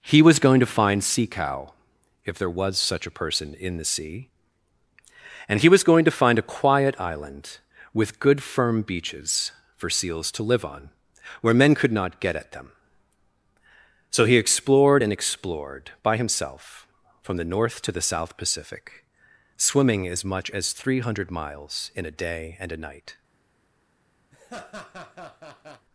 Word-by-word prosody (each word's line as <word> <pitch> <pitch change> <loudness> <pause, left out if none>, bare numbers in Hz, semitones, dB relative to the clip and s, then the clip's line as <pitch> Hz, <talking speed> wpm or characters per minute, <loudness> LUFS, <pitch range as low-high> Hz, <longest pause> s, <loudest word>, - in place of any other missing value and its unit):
He 150 0 +6
was 160 -1 +8
going 130 -3 +6
to 125 -3 0
find 100 -2 +2
Sea 115 +3 +1
Cow, - - -8 0.5
if - - -8
there 95 - -4
was 95 +2 -4
such - - -1
a - - -14
person 75 -1 -4
in 90 +1 -9
the 80 - -11
sea, 85 +16 -4 1.2
and 105 +1 0
he 165 - +9
was 195 0 +8
going 165 -2 +6
to 160 - +2
find 120 -3 +4
a - - -6
quiet 140 -2 +2
island 75 -5 -10 0.3
with 110 0 -3
good 140 0 +3
firm 120 -5 -1
beaches 90 -5 -4 0.3
for - - -7
seals 80 -3 -2
to 115 - -7
live 120 +1 0
on, 70 -1 -15 0.5
where 115 0 +3
men 140 +5 +6
could 130 - +1
not 100 -4 -4
get - - -3
at - - -11
them. - - -18 1.4
So - - +3
he 125 +2 +6
explored 140 +4 +5
and 105 - 0
explored 70 -7 -6
by 110 +1 +1
himself 115 -2 -5 0.3
from 95 - -8
the 85 -1 -6
North 110 +6 -3
to - - -4
the - - -8
South - - -3
Pacific, - - -6 0.5
swimming 115 -10 +2
as 90 +1 -5
much 95 -1 -6
as - - -2
three 130 -1 -3
hundred 105 -6 -6
miles 75 -4 -9
in - - -9
a 75 0 -14
day 85 0 -8
and 90 -3 -12
a 80 - -10
night. 70 -3 -17
105 Hz, 155 wpm, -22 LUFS, 85-130 Hz, 1.4 s, he